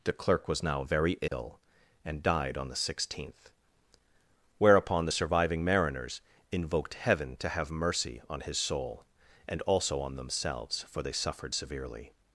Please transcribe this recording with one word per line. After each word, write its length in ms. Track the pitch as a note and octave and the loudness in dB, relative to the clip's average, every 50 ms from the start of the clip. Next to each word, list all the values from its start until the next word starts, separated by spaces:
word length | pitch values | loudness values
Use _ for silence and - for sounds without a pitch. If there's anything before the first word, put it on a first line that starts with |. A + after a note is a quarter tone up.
| _ | _
The 100 | - - | -2 -2
clerk 340 | - - - F2+ - - | 0 2 2 2 2 2
was 160 | - D#2 - - | -4 -4 -2 0
now 200 | D#2+ C#2+ C2+ | -2 -2 -2
very 360 | D2+ D2+ D#2 D#2 D#2+ F2 - - | -2 0 2 2 4 2 2 0
ill, 400 | - - C#2 B1 A#1 - - - _ _ _ _ _ _ _ _ _ | -2 -4 -4 -4 -8 -10 -14 -18 _ _ _ _ _ _ _ _ _
and 160 | D#2+ D#2+ D2 | -8 -8 0
died 340 | - F2+ E2 D#2 C#2 C2+ C#2 | 2 2 2 2 0 -2 -4
on 140 | C#2 C2+ C2 | -6 -6 -6
the 120 | A#1+ - | -4 -4
sixteenth, 680 | - - - - - - - - C#2 A#1+ - _ - - _ _ _ _ _ _ _ _ - _ _ _ _ _ _ _ _ _ _ _ _ | -4 -4 -4 -6 -6 -6 -6 -10 -10 -12 -14 _ -20 -20 _ _ _ _ _ _ _ _ -20 _ _ _ _ _ _ _ _ _ _ _ _
whereupon 460 | _ G#2 G#2 G2+ F#2+ - - F#2 E2+ E2 | _ 8 10 10 10 8 4 0 2 2
the 80 | D#2 | 0
surviving 540 | - - F2 D#2+ F2+ E2 E2+ E2 E2 D#2+ E2+ | 0 0 0 2 4 4 4 2 2 0 2
mariners 580 | F2+ F#2+ G2 F2 D2 C2+ C2 B1 B1 - - _ _ - _ _ _ | 4 4 4 2 2 -2 -6 -8 -10 -12 -14 _ _ -20 _ _ _
invoked 420 | - F2+ E2+ D2+ F2 D#2 C#2+ - - | -4 -4 -2 0 0 0 0 -2 -10
Heaven 420 | - - A#2+ G#2 D#2 C#2+ C2 C2 - | -4 2 2 2 2 2 -8 -8 -6
to 100 | - E2+ | -6 -4
have 240 | - E2+ D#2+ D2 | -2 -2 -4 -4
mercy 500 | D#2+ D#2+ E2 F2 F2 - - - A#1+ A#1+ - - | -4 -2 0 0 0 0 -4 -4 -8 -14 -10 -8
on 120 | D#2 C#2+ | -8 -8
his 160 | - - C#2+ - | -6 -6 -4 -4
soul, 480 | - - D2+ C#2 C2 A#1+ G#1+ - - _ _ _ - - - - - - | -2 -2 -2 -4 -4 -6 -10 -14 -18 _ _ _ -20 -20 -20 -18 -10 -8
and 120 | F2+ E2 | -6 -4
also 380 | - - G2 F#2 - - D2 C#2 | 2 4 4 4 4 0 -2 -2
on 160 | C#2 C2+ C2+ | -2 -4 -6
themselves, 680 | C2 B1+ C2 - - - - C2+ A#1 A1+ - - - - - | -8 -8 -6 -6 -4 -4 -4 -4 -4 -6 -6 -6 -6 -6 -8
for 140 | - - | -8 -6
they 100 | C#2+ C#2 | -6 -4
suffered 440 | C#2 - - E2 D2+ - - C#2 - | -4 -2 -4 -4 -4 -6 -8 -6 -6
severely. 580 | - - C2+ C#2+ C2+ C2 B1+ A1+ A1+ G#1+ - _ _ _ _ | -6 -6 -6 -8 -8 -8 -8 -10 -12 -14 -16 _ _ _ _